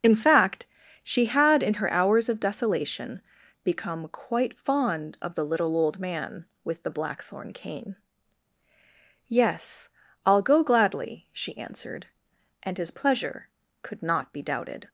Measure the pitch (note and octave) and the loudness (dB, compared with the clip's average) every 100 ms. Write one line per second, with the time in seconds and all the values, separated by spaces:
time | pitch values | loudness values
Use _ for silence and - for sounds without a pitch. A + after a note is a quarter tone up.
0 | A#3 A3 D4+ C#4+ F#3+ - - _ - - | 6 6 8 6 4 -4 -18 _ -20 -18
1 | - - A3+ C4 D4+ D4+ G#3+ G#3+ G#3 F3 | -4 0 2 4 4 4 2 -2 0 2
2 | F#3+ A3+ A3 A3 G3 G3+ G#3+ F3 D3 - | 4 2 2 -2 -2 -2 -2 0 -2 -6
3 | B2+ A#2+ _ _ _ _ - E3+ - E3 | -10 -12 _ _ _ _ -4 -4 -6 -8
4 | D#3+ - - A#3 B3 - - C#4 B3 D#3+ | -8 -14 -4 -2 -2 -2 -2 0 0 -2
5 | D3+ - F3 E3+ D3+ D#3+ E3 E3 D#3+ D3+ | -6 -8 -6 -4 -2 0 0 2 0 0
6 | F#3 E3+ - - E3 _ - E3 D#3 D3 | -6 -6 -8 -10 -16 _ -8 -6 -6 -4
7 | D#3 C3 - C3+ - - - D#3 - F#3+ | -6 -8 -12 -14 -14 -12 -10 -10 -10 -14
8 | _ _ _ _ _ _ _ _ _ _ | _ _ _ _ _ _ _ _ _ _
9 | _ _ _ A#3 A3 D#3+ - - - _ | _ _ _ 2 4 0 -10 -12 -16 _
10 | _ _ - G3+ F#3+ D4+ D#4 A#3+ G#3+ D3 | _ _ 4 4 6 4 6 4 4 0
11 | - E3 _ - - - - - - - | -8 -12 _ -10 -10 -10 -10 -10 -10 -12
12 | - _ _ _ _ _ G3 F3+ F3+ - | -12 _ _ _ _ _ -8 -4 -6 0
13 | C#4 B3+ D#3+ - - _ _ _ - - | 0 2 -2 -8 -16 _ _ _ -14 -8
14 | E3 E3 - D3 C#3 B2+ - - - | -2 -2 -2 -10 -4 -4 -4 -12 -14